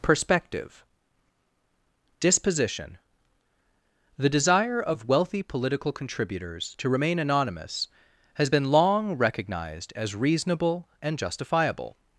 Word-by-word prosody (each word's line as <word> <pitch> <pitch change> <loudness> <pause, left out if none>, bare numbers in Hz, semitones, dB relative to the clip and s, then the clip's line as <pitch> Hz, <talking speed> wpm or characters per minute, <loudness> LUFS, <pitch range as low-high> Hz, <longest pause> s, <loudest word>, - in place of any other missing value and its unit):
Perspective - - +1 1.4
Disposition 175 -2 +2 1.2
The 140 +1 +2
desire 185 +11 +4
of 160 - -4
wealthy 180 +9 +2
political 140 -1 -3
contributors 95 - -7
to 130 - -1
remain 150 +7 +1
anonymous 140 - -1 0.5
has 150 -2 +1
been 140 -1 +2
long 190 +5 +4
recognized 90 -6 -3
as 105 -2 -5
reasonable 165 - 0
and 150 +1 -3
justifiable. 165 +2 -2
145 Hz, 95 wpm, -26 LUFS, 115-170 Hz, 1.4 s, desire